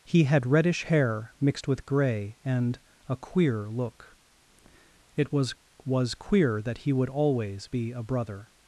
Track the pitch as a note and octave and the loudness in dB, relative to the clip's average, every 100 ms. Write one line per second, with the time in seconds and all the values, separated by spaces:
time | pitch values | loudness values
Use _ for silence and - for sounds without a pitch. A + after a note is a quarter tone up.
0 | - E3+ C#3 D3 B2 D3+ E3+ E3+ - D#3+ | 4 4 6 2 4 2 2 -2 0 2
1 | B2+ A2 A2 - C#3 - - C3 - C#3 | 2 -2 -8 0 0 0 -4 -4 0 0
2 | C3+ A2 G#2 - C3+ B2+ A#2+ A#2+ _ _ | 0 -2 -6 -8 -4 0 0 -4 _ _
3 | - B2+ - F#3 D#3+ A2 G#2 A2+ A#2+ _ | -8 -8 -2 2 2 0 -6 -6 -6 _
4 | - - _ _ _ _ - - _ _ | -20 -20 _ _ _ _ -20 -20 _ _
5 | _ - C#3+ C#3+ B2+ - _ - B2+ B2+ | _ -4 -2 0 -2 -6 _ -14 -4 -2
6 | B2 - - G3+ C#3 G#2+ A2+ A2+ D3 C3 | -2 -4 0 2 4 0 -4 -4 -2 0
7 | B2+ C3+ D3+ B2+ G#2 G2 - B2 A#2 B2 | 0 0 0 0 -2 -8 -6 -6 -4 -8
8 | A2+ B2+ A2+ G2+ A2 _ | -4 -4 -4 -10 -16 _